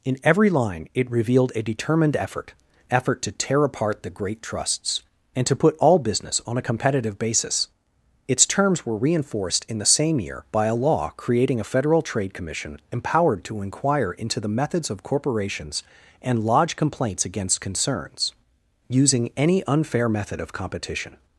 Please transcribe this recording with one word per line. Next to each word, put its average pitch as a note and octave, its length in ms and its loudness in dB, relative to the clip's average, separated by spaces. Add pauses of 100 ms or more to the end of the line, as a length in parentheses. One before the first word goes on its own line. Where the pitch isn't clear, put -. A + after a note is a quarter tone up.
In C3 200 -2
every G3+ 260 6
line G#2+ 460 0
it D#3 160 0
revealed B2 420 2
a - 80 -4
determined D3+ 540 0
effort - 380 -6 (360)
effort B2+ 320 0
to G#2 100 -6
tear C#3 320 0
apart A2 400 -2
the F#2 60 -8
great G2 320 -6
trusts - 640 -6 (320)
and B2+ 120 0
to C3+ 80 4
put D#3 220 4
all E3 220 6
business - 460 -4
on A#2+ 120 -4
a - 100 -4
competitive A#2 500 0
basis. - 520 -2 (580)
Its - 180 4
terms G3 400 2
were A2+ 120 -2
reinforced A#2+ 720 -2
in A2+ 80 -4
the G2+ 80 -4
same D#3 340 4
year C#2 320 -8
by G#2+ 140 2
a A2+ 100 2
law A#2 400 0
creating B2 440 2
a G#2 100 -6
Federal D3+ 320 2
Trade G2 320 -4
Commission D#2 480 -10 (100)
empowered C3 540 0
to A2 160 -8
inquire G#2+ 500 -2
into A2+ 280 -6
the G#2+ 100 -4
methods C#3+ 400 -2
of G2+ 140 -8
corporations G#2 800 -4 (380)
and A#2 240 0
lodge C#3 300 4
complaints B2+ 480 -2
against F#2 380 -2
concerns - 720 -4 (540)
"using B2+ 480 2
any F3+ 300 2
unfair C#3 420 0
method G#2 320 -2
of E2 140 -8
competition." - 640 -8 (200)